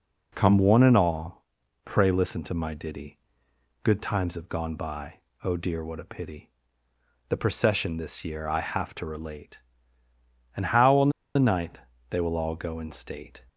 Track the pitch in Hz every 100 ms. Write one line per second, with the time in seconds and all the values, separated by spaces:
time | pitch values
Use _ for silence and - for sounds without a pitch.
0 | _ _ _ - 98 98 95 113 131 117
1 | 87 80 85 - _ _ _ _ - -
2 | 95 92 90 82 78 85 80 76 80 73
3 | 73 _ _ _ _ _ _ _ - 104
4 | - 104 90 85 82 82 82 78 80 73
5 | 73 - _ _ 95 87 90 82 80 80
6 | 78 - 80 76 _ _ _ _ _ _
7 | _ _ _ - 107 - 110 101 92 82
8 | 78 - 82 78 78 80 - 95 90 -
9 | 80 78 80 76 - - _ _ _ _
10 | _ _ _ _ _ - 92 120 127 139
11 | 139 - _ 139 127 90 85 - _ _
12 | _ 90 85 82 80 82 85 80 80 -
13 | - 73 69 - _